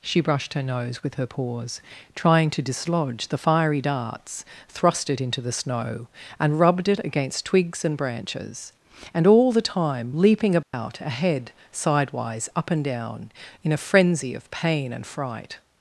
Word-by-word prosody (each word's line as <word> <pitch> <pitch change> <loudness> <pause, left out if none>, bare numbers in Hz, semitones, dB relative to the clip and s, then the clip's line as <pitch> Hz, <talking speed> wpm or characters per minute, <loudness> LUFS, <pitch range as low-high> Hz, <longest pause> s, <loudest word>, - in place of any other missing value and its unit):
She 175 - +1
brushed 150 -5 -1
her 145 - -2
nose 125 -1 -5
with 140 -3 -5
her 130 - -3
paws, 120 -2 -7 0.3
trying 165 -2 +5
to 155 - -2
dislodge 135 -3 -2
the 150 - -3
fiery 160 -2 +2
darts, 130 -6 -5 0.2
thrust 170 -3 +1
it 140 -1 -1
into 130 0 -3
the 125 0 -5
snow, 120 -1 -4 0.3
and 155 0 +2
rubbed 175 +2 +4
it 200 +2 +2
against 140 -3 -2
twigs 180 -3 +1
and 155 -3 -1
branches, 130 -5 -7 0.4
and 170 +3 +3
all 240 +4 +9
the 230 -1 +3
time 140 - -2
leaping 205 +3 +5
about, 130 -8 -4
ahead, 150 -5 -2 0.2
sidewise, 125 -7 -1
up 175 0 -2
and 160 -4 0
down, 115 -5 -7 0.3
in 160 - 0
a 150 - +2
frenzy 175 -9 +3
of - - -14
pain 150 -7 -1
and - - -10
fright. - - -8
145 Hz, 165 wpm, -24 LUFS, 125-170 Hz, 0.4 s, all